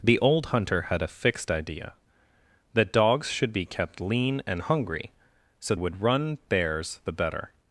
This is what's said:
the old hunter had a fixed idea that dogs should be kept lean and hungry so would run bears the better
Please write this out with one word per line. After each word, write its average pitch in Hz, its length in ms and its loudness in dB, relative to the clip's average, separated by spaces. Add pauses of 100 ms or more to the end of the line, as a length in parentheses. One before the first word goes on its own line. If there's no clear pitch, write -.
the 117 160 6
old 151 280 2
hunter 104 360 0
had 87 180 -2
a 82 60 -2
fixed - 440 -2
idea 80 420 -6 (800)
that 107 200 4
dogs 117 360 6
should 117 240 -2
be - 120 -2
kept - 360 -6
lean 123 440 -2
and 90 160 -4
hungry 113 500 -4 (480)
so - 160 -2
would 87 260 -4
run 143 380 0 (100)
bears 80 560 -2
the 90 80 -4
better 82 400 -4 (180)